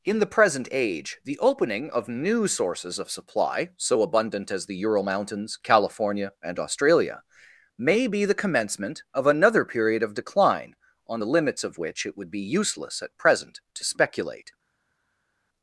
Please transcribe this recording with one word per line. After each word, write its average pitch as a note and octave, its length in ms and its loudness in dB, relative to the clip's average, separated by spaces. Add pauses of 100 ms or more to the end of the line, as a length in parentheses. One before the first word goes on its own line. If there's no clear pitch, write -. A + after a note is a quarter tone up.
In G#3 140 0
the G#3 160 2
present D3 380 4
age G#2+ 540 -2
the C#3 120 -6
opening D#3 540 0
of - 160 -2
new F#3 400 0
sources F2+ 500 -2
of F#2+ 140 -8
supply, F#2 680 -2
so B2 240 2
abundant G2+ 480 0
as F#2+ 160 -4
the G2+ 100 -8
Ural G2+ 280 2
Mountains, G2+ 540 -4
California, G2+ 840 2
and F2 160 -6
Australia, F#2 640 0 (560)
may A3+ 300 2
be G3+ 180 0
the G3 160 0
commencement A#2 600 -2 (100)
of C3+ 140 2
another E3 360 6
period A2 380 0
of G#2 140 -2
decline, G#2 600 0 (300)
on A2+ 160 -6
the G#2+ 80 -2
limits C#3+ 380 0
of F2 140 -8
which E2+ 280 -6
it - 100 -8
would F#2 140 -10
be G2+ 240 -6
useless - 480 -4
at - 140 -14
present - 420 0 (160)
to - 80 -12
speculate. - 720 -4 (1120)